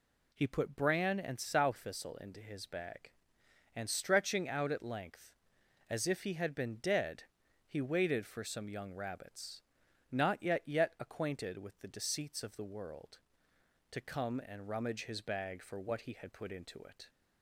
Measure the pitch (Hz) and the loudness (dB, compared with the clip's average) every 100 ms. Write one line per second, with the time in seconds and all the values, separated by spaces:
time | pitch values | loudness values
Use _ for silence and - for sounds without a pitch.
0 | _ _ _ - 139 - 143 - 143 160 | _ _ _ -2 0 2 -2 2 4 6
1 | 185 196 175 127 - 156 143 117 104 92 | 4 2 -2 -4 4 6 6 4 -6 -6
2 | 90 - 101 98 104 101 - 90 87 - | -6 -8 -10 -10 -10 -10 -6 -6 -6 -10
3 | - _ _ _ _ - _ - 110 - | -16 _ _ _ _ -20 _ -6 -2 -2
4 | - 190 196 202 160 143 143 147 117 110 | 6 6 6 0 0 0 0 0 -2 -4
5 | 87 - - _ _ _ _ _ _ 113 | -6 -14 -20 _ _ _ _ _ _ 0
6 | 160 185 208 165 170 143 120 113 175 196 | 2 0 0 0 0 0 -2 0 2 4
7 | 85 80 - _ _ _ _ 156 127 170 | 2 -4 -14 _ _ _ _ -2 2 4
8 | 185 127 101 - 107 117 104 101 101 90 | 4 4 0 -6 -4 -4 -4 -6 -6 -4
9 | 98 90 - - - - _ _ _ _ | -4 -4 -10 -12 -12 -12 _ _ _ _
10 | _ 127 160 202 175 165 - 147 165 - | _ 4 4 4 2 2 4 4 4 2
11 | - - 151 139 101 95 98 - 98 - | -10 -2 -2 0 -4 -4 -8 -10 -10 -4
12 | - - 147 - 113 - 104 104 90 73 | -2 -2 -4 -6 -6 -6 -8 -6 -6 -8
13 | - - _ _ _ _ _ _ _ 123 | -14 -20 _ _ _ _ _ _ _ -8
14 | - 147 120 127 - 101 101 107 120 110 | -4 -2 0 0 -4 -8 -4 0 0 -2
15 | - 110 - 101 95 92 - 101 95 113 | -4 -6 -2 -2 -2 -6 -8 -6 -2 -2
16 | - 107 92 - 101 95 87 - - - | -4 -10 -12 -8 -6 -6 -8 -14 -16 -16
17 | - _ _ _ | -20 _ _ _